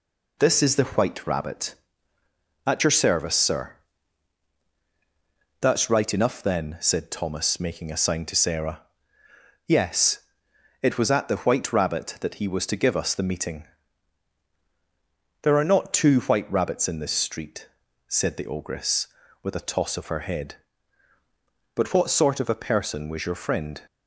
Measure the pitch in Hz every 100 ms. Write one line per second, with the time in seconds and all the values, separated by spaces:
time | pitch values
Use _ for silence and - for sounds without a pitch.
0 | _ _ _ _ 156 - 143 - 127 -
1 | 95 - - 69 71 - - - _ _
2 | _ _ _ _ _ _ - 127 156 -
3 | 120 85 78 - - 76 64 - _ _
4 | _ _ _ _ _ _ _ _ _ _
5 | _ _ _ _ _ _ 131 - - 110
6 | 107 98 113 - 101 90 76 82 - 85
7 | 78 - 82 76 - - 87 - 80 78
8 | - 82 80 - - 80 78 80 _ _
9 | _ _ _ - _ _ - 156 92 -
10 | - - _ _ _ _ _ _ 131 -
11 | 110 139 - 98 - 127 - 110 90 82
12 | - - 87 - 101 92 - 101 131 85
13 | - - 92 90 90 78 - _ _ _
14 | _ _ _ _ _ _ _ _ _ _
15 | _ _ _ _ 151 147 156 196 - -
16 | 151 131 - 110 - 95 87 76 - 82
17 | 76 - - - 78 - - _ _ _
18 | _ - 92 - 52 76 - 71 - -
19 | - _ _ _ 98 87 - - 85 -
20 | - 78 82 82 71 - _ _ _ _
21 | _ _ _ _ _ _ _ - 113 185
22 | - - 147 135 120 110 - 107 - 76
23 | 76 80 - 87 - 117 76 73 - _